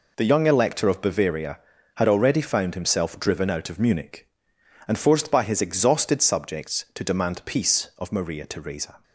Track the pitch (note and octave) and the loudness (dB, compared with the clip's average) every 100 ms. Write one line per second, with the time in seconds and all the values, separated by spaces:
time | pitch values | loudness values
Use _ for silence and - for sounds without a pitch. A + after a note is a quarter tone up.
0 | _ - A2+ D3+ D#3 C#3 A2+ - G#2 F2+ | _ -2 2 4 6 4 2 2 0 2
1 | G2+ F2+ F#2+ D#2+ D2+ C#2+ _ _ _ - | 0 2 0 0 -8 -10 _ _ _ 0
2 | A2 G2+ B2+ D3+ C#3+ G#2+ F#2 F2+ E2 - | 4 6 4 2 0 -2 -2 -4 -2 -2
3 | E2+ - G#2 F2+ F#2+ E2+ - F2 A#2 E2+ | -2 -2 -2 0 -2 -2 -6 -2 0 0
4 | - - _ _ _ _ _ _ - A2 | -4 -20 _ _ _ _ _ _ -4 2
5 | D3 D#3 - C3+ G#2+ G2+ F2+ - B2 D3+ | 4 4 4 0 0 -2 -2 2 2 2
6 | - D3 - E2 - D#2+ - - - - | 0 0 0 -2 -6 -10 -8 -10 -10 -8
7 | F#2+ F#2 F2+ F2+ - C3 F2+ - - _ | -4 -2 -2 -4 -6 -4 -2 -2 -4 _
8 | F#2 G2+ E2+ D2+ C#2+ - D2+ D2 - - | -6 -4 -4 -8 -10 -10 -10 -10 -12 -16
9 | _ | _